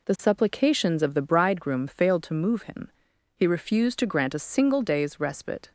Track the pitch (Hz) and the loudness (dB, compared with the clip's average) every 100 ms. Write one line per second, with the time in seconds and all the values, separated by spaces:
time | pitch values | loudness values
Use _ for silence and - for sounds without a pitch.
0 | - 196 214 202 214 - 285 294 185 160 | -2 0 2 2 0 2 2 2 0 0
1 | 151 147 139 165 180 190 143 127 135 - | 0 0 2 2 2 0 -2 -4 -4 0
2 | 180 180 - 156 180 226 - - - _ | 2 2 -2 -4 -2 -4 -6 -16 -16 _
3 | _ _ _ _ 175 175 - 214 240 - | _ _ _ _ 0 0 0 0 0 0
4 | 220 156 131 151 - - 277 277 220 147 | -2 0 -2 -4 -4 0 2 2 0 -2
5 | 147 - 147 147 - - - | -2 -4 -6 -6 -10 -10 -10